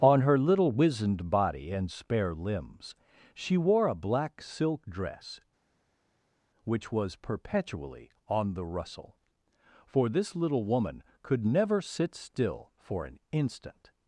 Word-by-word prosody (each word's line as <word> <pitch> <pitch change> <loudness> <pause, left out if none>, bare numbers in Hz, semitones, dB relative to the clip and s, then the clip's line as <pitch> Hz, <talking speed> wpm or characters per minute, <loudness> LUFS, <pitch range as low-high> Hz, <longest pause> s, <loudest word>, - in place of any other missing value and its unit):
On 135 +1 +9
her 140 +1 +6
little 180 +3 +5
wizened 105 - +2
body 90 -6 +1
and 95 -2 -3
spare 105 -8 -1
limbs 85 -2 -7 0.4
she 185 - +1
wore 205 +6 +5
a - - +1
black 125 - -2
silk 155 -3 -2
dress, 95 -2 -8 1.2
which 115 -1 -2
was 100 -6 -1
perpetually 70 -2 -5 0.2
on 105 -3 0
the 90 -1 -6
rustle: 85 0 -9 0.7
for 130 -4 +3
this 195 - -1
little 150 -9 0
woman 115 -1 -1 0.2
could 125 -6 0
never 205 - +4
sit 165 -1 -3
still - - -4
for - - -6
an - - -16
instant. 145 -6 -4
115 Hz, 130 wpm, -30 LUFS, 95-155 Hz, 1.2 s, On